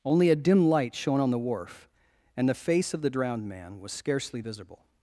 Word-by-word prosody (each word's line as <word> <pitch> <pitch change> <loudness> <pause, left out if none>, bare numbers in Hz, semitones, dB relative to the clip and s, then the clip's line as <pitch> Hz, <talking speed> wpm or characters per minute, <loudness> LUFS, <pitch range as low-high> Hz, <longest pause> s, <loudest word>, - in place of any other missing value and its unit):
Only 170 +5 +4
a 160 - +6
dim 175 +4 +5
light 150 -7 +2
shone 140 -2 0
on 135 -2 +2
the 120 -1 0
wharf, 120 -7 -7 0.5
and 125 +1 +1
the 130 - 0
face 175 +2 0
of 170 - -5
the 140 - 0
drowned 125 -5 -4
man 95 0 -14
was 100 +2 -13
scarcely 135 -4 -4
visible. 110 -4 -13
130 Hz, 215 wpm, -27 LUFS, 115-155 Hz, 0.5 s, a